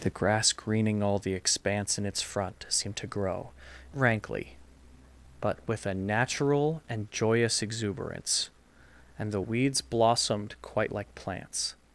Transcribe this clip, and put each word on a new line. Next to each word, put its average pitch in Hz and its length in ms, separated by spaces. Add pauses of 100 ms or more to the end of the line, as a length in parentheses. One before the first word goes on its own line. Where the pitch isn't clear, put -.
The - 80
grass 107 420
greening 107 520
all 101 160
the 95 160
expanse 101 640
in 104 80
its - 160
front - 460
seemed - 260
to - 120
grow, 95 440 (440)
rankly, 113 580 (880)
but - 240
with 110 220
a 95 80
natural 139 960
and 107 200
joyous 113 520
exuberance, 101 880 (680)
and 107 120
the 101 100
weeds 120 420
blossomed 113 800
quite - 320
like 104 220
plants. - 600 (200)